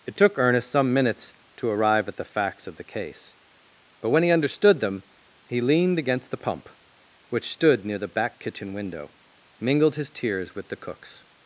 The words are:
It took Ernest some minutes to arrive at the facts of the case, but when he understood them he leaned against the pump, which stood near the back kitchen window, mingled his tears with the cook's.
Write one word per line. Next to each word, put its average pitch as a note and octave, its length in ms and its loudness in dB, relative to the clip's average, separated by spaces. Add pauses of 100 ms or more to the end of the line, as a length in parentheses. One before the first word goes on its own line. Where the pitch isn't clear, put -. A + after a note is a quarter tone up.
It - 120 -10
took G3+ 200 4
Ernest B2 320 2
some C3+ 240 2
minutes B2+ 400 0 (240)
to A#2+ 120 -2
arrive G#2+ 380 2
at G2 100 -10
the - 60 -8
facts - 440 -4
of E2+ 100 -14
the - 60 -16
case, - 520 -12 (640)
but A2 80 -2
when D#3 140 4
he F3 80 2
understood E3+ 480 4
them G2 240 -4 (420)
he A#2+ 160 -4
leaned E3 380 2
against C3 320 -4
the - 60 -6
pump, E2 320 -6 (600)
which - 220 -4
stood B2+ 340 2
near G#2 140 -4
the G2+ 80 -6
back A2 320 -4
kitchen G2+ 340 -10
window, F2 380 -10 (480)
mingled D3 360 2
his D3 140 -6
tears F#2+ 460 -6
with G2 140 -10
the - 60 -8
cook's. - 480 -16 (220)